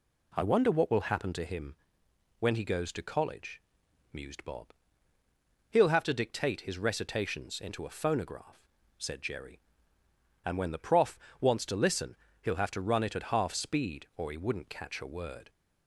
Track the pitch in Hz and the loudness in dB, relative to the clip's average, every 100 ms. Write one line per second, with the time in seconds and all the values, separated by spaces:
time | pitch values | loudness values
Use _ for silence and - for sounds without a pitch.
0 | _ _ _ - 95 196 254 156 - 110 | _ _ _ -2 4 4 6 4 4 4
1 | - 107 98 87 82 87 73 - _ _ | 2 -2 0 -4 -4 -6 -6 -14 _ _
2 | _ _ _ _ 117 113 104 90 87 - | _ _ _ _ 0 2 0 0 0 -6
3 | - - 156 - - - _ _ _ _ | -2 -2 -2 -4 -14 -16 _ _ _ _
4 | _ 76 69 71 - 64 57 - _ _ | _ -10 -10 -10 -10 -10 -12 -20 _ _
5 | _ _ _ _ _ _ _ 233 180 165 | _ _ _ _ _ _ _ 6 8 6
6 | - 120 110 - 143 101 - 90 110 - | 2 -2 -2 0 -2 -2 -6 -2 0 0
7 | - 110 101 - 78 - 90 - 78 - | -2 -2 -2 -4 -8 -10 -8 -8 -10 -2
8 | 156 151 80 67 - - _ _ _ _ | 2 2 -2 -10 -14 -20 _ _ _ _
9 | - 67 - 67 65 - _ _ _ _ | -8 -6 -8 -10 -12 -20 _ _ _ _
10 | _ _ _ _ 87 90 92 80 - 170 | _ _ _ _ -4 -2 -2 -4 4 4
11 | 156 - - - 131 113 - 98 170 - | 4 -4 -20 0 2 2 -2 0 2 0
12 | 65 - _ _ - 87 101 101 95 117 | -6 -12 _ _ -4 0 -2 -2 2 2
13 | 107 92 - 113 92 - - 151 113 71 | 2 -4 0 2 2 -2 -2 -2 -2 -6
14 | - - 78 78 98 104 - - 71 - | -12 -8 -6 -4 -2 -4 -6 -12 -10 -10
15 | 67 82 85 64 - _ _ _ | -8 -6 -8 -10 -16 _ _ _